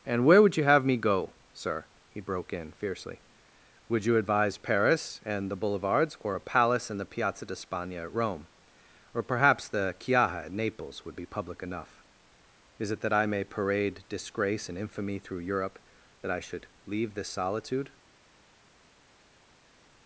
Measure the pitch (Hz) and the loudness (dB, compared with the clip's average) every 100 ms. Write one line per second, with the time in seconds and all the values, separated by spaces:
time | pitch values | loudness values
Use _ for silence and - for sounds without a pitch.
0 | - 120 127 190 208 160 143 143 131 127 | 0 2 8 8 8 4 6 6 6 2
1 | 107 98 76 - _ - 92 80 - - | 2 2 0 -10 _ -8 -6 -6 -8 -20
2 | _ 107 98 92 85 90 82 - 101 90 | _ -12 -6 -6 -4 -8 -8 -6 -6 -6
3 | - - - - _ - - _ - 117 | -10 -14 -18 -20 _ -20 -20 _ -2 0
4 | 104 113 104 104 104 - - 104 113 156 | 4 2 4 2 2 0 0 2 4 2
5 | - - 107 104 98 98 104 101 95 117 | -2 -10 -6 -4 -4 -2 -2 0 0 2
6 | 156 - 107 92 - 123 117 123 - 101 | 0 -2 -6 -6 0 2 4 2 -2 -8
7 | 95 - 104 - 101 92 - 92 90 90 | -6 -2 -4 -4 -10 -10 -8 -8 -6 -8
8 | 82 113 113 82 78 _ _ _ - - | -6 -2 -2 -4 -12 _ _ _ -20 -20
9 | - 120 - 123 139 131 - 107 95 87 | -8 -6 -2 4 4 4 -2 -2 -2 -4
10 | - 127 107 87 78 98 110 - 76 - | 2 4 4 0 -6 -2 -2 -4 -12 -12
11 | 82 78 85 107 87 87 90 90 76 - | -14 -12 -8 -8 -8 -8 -8 -8 -12 -20
12 | _ _ _ _ _ _ _ - 107 107 | _ _ _ _ _ _ _ -8 -6 -2
13 | 110 107 107 104 101 - 98 101 101 98 | 2 2 2 0 -4 -2 0 2 0 -4
14 | - 101 - - 101 107 - 87 104 - | -10 -10 -8 -2 -2 -2 -6 -8 -8 -6
15 | 101 98 - 92 87 98 95 - - - | -6 -6 -8 -8 -2 -2 -2 -8 -20 -20
16 | _ _ 98 90 - 87 - _ - 104 | _ _ -6 -4 -6 -12 -12 _ -8 -4
17 | 113 101 95 - 92 110 - 131 139 - | -4 -4 -8 -4 -2 -2 -4 -4 -6 -14
18 | _ _ _ _ _ _ _ _ _ _ | _ _ _ _ _ _ _ _ _ _
19 | _ _ _ _ _ _ _ _ _ _ | _ _ _ _ _ _ _ _ _ _